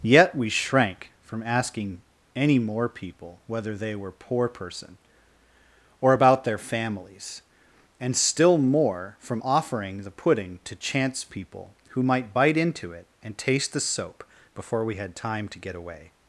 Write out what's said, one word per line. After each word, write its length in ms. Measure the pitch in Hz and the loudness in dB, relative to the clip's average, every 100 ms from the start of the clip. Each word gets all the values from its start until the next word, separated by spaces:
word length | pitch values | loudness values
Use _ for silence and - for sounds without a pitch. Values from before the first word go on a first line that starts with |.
Yet 340 | 113 139 185 | 8 8 8
we 140 | 147 110 | 2 -2
shrank 640 | - - 135 107 90 - _ | -2 2 2 2 -2 -18 _
from 180 | - 113 | -12 -10
asking 560 | 113 120 - - 101 90 _ _ _ | -2 -2 -2 -6 -8 -8 _ _ _
any 220 | 123 147 135 | -2 2 4
more 320 | 110 107 120 | 2 -2 -4
people 500 | - 92 - 85 87 - | -6 -14 -14 -20 -18 -8
whether 280 | 113 107 | -6 -6
they 200 | 104 110 | -6 -6
were 160 | 104 98 | -6 -10
poor 360 | - - 123 120 | -14 -4 0 0
person, 500 | - 90 - - 92 _ _ _ _ _ _ _ _ _ _ | -4 -14 -14 -18 -20 _ _ _ _ _ _ _ _ _ _
or 140 | 131 | 4
about 320 | 131 135 135 | 8 6 6
their 140 | - 104 | 0 -6
families, 840 | - 113 113 98 95 95 - - _ _ _ _ _ _ | -4 -4 -4 -6 -10 -18 -16 -16 _ _ _ _ _ _
and 160 | 127 123 | -4 0
still 420 | - - 170 170 | 0 4 6 6
more 600 | 131 147 135 90 95 - | 4 4 2 0 -10 -16
from 220 | - 113 | -8 -6
offering 600 | 131 143 156 120 98 98 | 2 0 0 -6 -4 -8
the 80 | 98 | -12
pudding 480 | - 170 123 92 90 | -2 2 2 0 -12
to 100 | - | -14
chance 500 | - - 135 131 127 | -10 -4 -2 -2 -4
people 460 | - 98 92 95 95 _ _ | -10 -12 -12 -14 -18 _ _
who 140 | 131 | -2
might 320 | 127 127 113 | 2 0 0
bite 240 | 123 147 156 | 2 4 4
into 340 | 170 165 87 | 0 -4 -12
it 160 | 85 - _ | -14 -18 _
and 140 | 110 98 | -14 -6
taste 360 | - 135 - | 0 0 0
the 60 | 143 | -4
soap 460 | - - 87 - - - _ | -4 -4 -8 -12 -20 -20 _
before 320 | - - 113 | -16 -6 -4
we 120 | 113 101 | -2 -4
had 180 | 98 | -8
time 320 | 82 113 110 104 | -8 -8 -6 -8
to 100 | 87 | -12
get 180 | 95 90 | -12 -12
away. 340 | 85 80 82 _ | -12 -16 -20 _